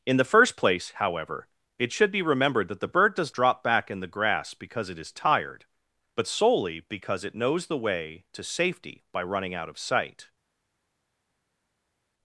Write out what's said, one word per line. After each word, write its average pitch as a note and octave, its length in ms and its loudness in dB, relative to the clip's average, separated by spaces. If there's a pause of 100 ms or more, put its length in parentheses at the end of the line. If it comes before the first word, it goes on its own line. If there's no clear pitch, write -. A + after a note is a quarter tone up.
In C3 140 2
the C3 80 4
first A#3 320 6
place, F#2 380 2
however, E2 520 -2 (300)
it A#2+ 140 -2
should G#3 200 4
be G3 100 -2
remembered C3 480 2
that G2 100 -8
the G2 80 -4
bird G3 280 2
does D#3+ 180 -4
drop B2 300 2
back A#2 280 2
in G2 100 -8
the F#2 60 -8
grass F#2+ 480 -2
because G2 340 -8
it F2+ 100 -10
is D#2 140 -14
tired, G2 540 -2 (500)
but A2+ 100 -2
solely A#2+ 640 0
because G2 360 -6
it F#2+ 100 -10
knows C3+ 320 -2
the D#3+ 120 -4
way E2+ 540 -4
to G2+ 100 -14
safety - 720 -6
by F2+ 100 -2
running F#2 320 -4
out E2 140 -8
of D#2 100 -16
sight. - 520 -4 (1900)